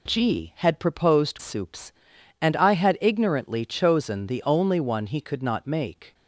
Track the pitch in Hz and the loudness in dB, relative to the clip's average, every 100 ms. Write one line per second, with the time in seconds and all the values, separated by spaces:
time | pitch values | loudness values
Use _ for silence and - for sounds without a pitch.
0 | - 226 240 110 82 - 175 160 175 - | -4 -2 0 -2 -6 0 0 0 -4 0
1 | 170 151 147 - - 107 92 - - _ | 4 4 2 -6 -8 -8 -8 -12 -20 _
2 | _ _ _ _ 160 156 190 190 196 170 | _ _ _ _ -2 4 2 4 2 2
3 | 208 214 214 143 - 117 117 - 175 160 | 0 2 0 0 -2 -6 -4 0 2 2
4 | - 101 98 123 139 156 190 180 131 110 | 0 -6 -4 -4 0 2 2 0 0 -4
5 | 104 143 - 139 127 110 - 160 113 - | -4 -6 -6 -4 -2 -4 -4 -4 -4 -10
6 | - _ | -20 _